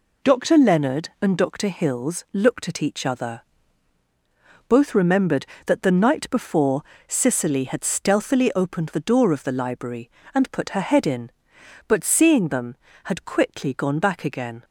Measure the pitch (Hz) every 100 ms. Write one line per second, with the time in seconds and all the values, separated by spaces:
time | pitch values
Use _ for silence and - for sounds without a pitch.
0 | _ _ - 254 - 330 247 160 139 135
1 | - _ 196 180 175 - 208 175 160 123
2 | 131 175 - 196 220 - - - 147 -
3 | 135 127 117 117 _ _ _ _ _ _
4 | _ _ _ _ _ - _ 240 - 214
5 | 175 190 185 139 - - - 185 196 180
6 | 226 - - 247 - 170 139 135 - -
7 | _ - 254 - 170 135 131 143 - -
8 | - 202 - 254 254 185 185 - 156 165
9 | - 247 233 143 - 131 127 123 123 120
10 | 117 _ - 269 262 - 170 202 175 285
11 | - 123 117 _ _ _ - - _ 208
12 | - - 320 294 165 135 120 - _ -
13 | - 185 - - - - 151 127 143 147
14 | 202 175 151 135 120 117 _